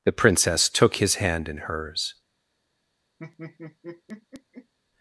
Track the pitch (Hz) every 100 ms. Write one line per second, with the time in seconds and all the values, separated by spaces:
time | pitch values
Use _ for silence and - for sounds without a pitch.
0 | - - 117 90 - 80 - - 120 -
1 | 101 - 98 82 80 73 - 80 78 78
2 | - - _ _ _ _ _ _ _ _
3 | _ _ 160 _ 160 _ 160 _ 170 170
4 | _ 214 _ 269 _ - _ _ _ _